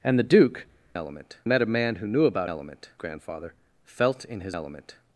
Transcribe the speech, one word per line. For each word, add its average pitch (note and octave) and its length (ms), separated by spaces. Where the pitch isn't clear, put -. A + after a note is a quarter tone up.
And B2+ 140
the A#2+ 60
Duke, D#3+ 420
element D2 560
met B2 140
a A#2 40
man A#2 300
who G#2 120
knew C#3 180
about F#2 240
element D2+ 500
grandfather, E2 600
felt C3 380
in G#2+ 180
his F2 160
element. D2 460